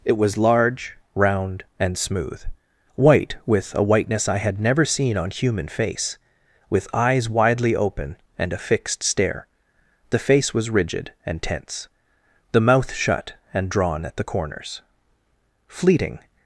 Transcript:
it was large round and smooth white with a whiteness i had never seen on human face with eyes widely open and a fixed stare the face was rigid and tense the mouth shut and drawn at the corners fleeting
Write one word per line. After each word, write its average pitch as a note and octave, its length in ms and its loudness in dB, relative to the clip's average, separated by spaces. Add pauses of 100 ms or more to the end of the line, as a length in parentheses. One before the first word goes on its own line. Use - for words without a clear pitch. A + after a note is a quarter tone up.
it A#2+ 140 0
was G#2 200 0
large A#2 560 2 (200)
round F#2+ 500 0 (160)
and F#2 180 -2
smooth - 440 -6 (540)
white C3+ 400 4 (100)
with G2+ 300 0
a - 80 2
whiteness G#2+ 440 2
i G2 100 -2
had G2 220 -2
never B2+ 240 2
seen C3 320 0
on F2 140 -2
human G#2 380 -2
face - 500 -4 (520)
with F#2+ 240 0
eyes A#2+ 360 2
widely A2+ 460 2
open E2+ 420 -2 (200)
and F2 140 -4
a F2+ 60 -4
fixed - 460 -2
stare - 440 -2 (600)
the - 80 0
face - 380 2
was A2+ 160 -2
rigid F2 420 -2 (100)
and E2 160 -6
tense - 480 -8 (640)
the A#2 100 4
mouth B2+ 320 4
shut - 420 -4 (180)
and F#2+ 160 -2
drawn E2+ 340 0
at - 120 -10
the - 80 -4
corners - 580 -8 (840)
fleeting - 500 2 (280)